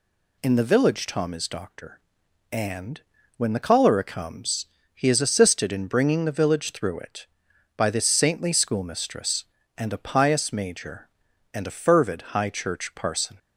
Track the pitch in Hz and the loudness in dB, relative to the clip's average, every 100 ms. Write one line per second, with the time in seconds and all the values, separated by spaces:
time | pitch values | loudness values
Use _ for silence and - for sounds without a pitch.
0 | _ _ _ _ 131 120 117 214 233 110 | _ _ _ _ 2 2 4 6 6 2
1 | - - 87 85 - 82 92 - - - | -6 -4 -6 -6 -8 -8 -12 -18 -20 -20
2 | _ _ _ _ _ 113 104 92 98 151 | _ _ _ _ _ -4 -4 -6 -10 -14
3 | _ _ _ _ 117 110 - 247 240 101 | _ _ _ _ -2 -2 4 6 6 4
4 | - - 85 - 113 - - _ _ _ | 0 -10 -10 -8 -6 -6 -8 _ _ _
5 | 131 120 139 - 226 - 101 98 95 123 | 2 2 0 4 4 4 -2 -4 -2 0
6 | 143 156 160 147 151 156 - - 98 82 | 2 0 -2 0 2 2 -2 -6 -6 -6
7 | - - - _ _ _ _ - 107 110 | -12 -18 -20 _ _ _ _ 0 0 2
8 | - - 147 170 175 - - 101 87 82 | 0 2 0 0 -2 0 0 -2 -4 -10
9 | - - - - - _ _ - 110 101 | -10 -8 -6 -6 -8 _ _ -8 -6 -6
10 | - 135 139 151 - 104 95 87 - - | 0 2 4 2 -2 -4 -6 -8 -12 -14
11 | - _ _ _ _ 113 95 - - 170 | -18 _ _ _ _ -8 -8 -2 4 4
12 | 110 82 - 104 104 - 98 87 - - | 4 -4 -4 -2 -2 -4 -6 -6 -8 -6
13 | 87 80 - - _ | -4 -4 -6 -8 _